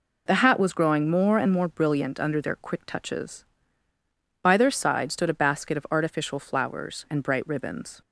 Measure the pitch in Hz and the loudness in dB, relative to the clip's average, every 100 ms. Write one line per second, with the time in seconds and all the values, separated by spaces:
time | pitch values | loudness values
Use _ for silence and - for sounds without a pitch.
0 | _ _ - 190 262 254 190 - 160 151 | _ _ 0 4 4 4 0 2 2 4
1 | 151 175 196 214 190 180 180 - 156 143 | 2 2 4 4 2 2 0 0 2 2
2 | 135 135 151 151 147 - - - - - | -2 -4 -2 -2 -4 -8 -8 -10 -8 -10
3 | - - 69 - _ _ _ _ _ _ | -6 -8 -8 -14 _ _ _ _ _ _
4 | _ _ _ _ 185 196 262 - 151 127 | _ _ _ _ 4 4 4 2 -2 -2
5 | 127 - 170 156 143 147 - 147 - 160 | -4 -4 -4 0 0 0 -4 -6 -2 -2
6 | 160 - 147 143 - 135 127 - - - | -2 -4 -6 -8 -4 -4 -4 -6 -12 -14
7 | - 151 135 131 - 143 - - - - | -6 -4 -2 -2 -2 -6 -6 -10 -12 -20
8 | _ | _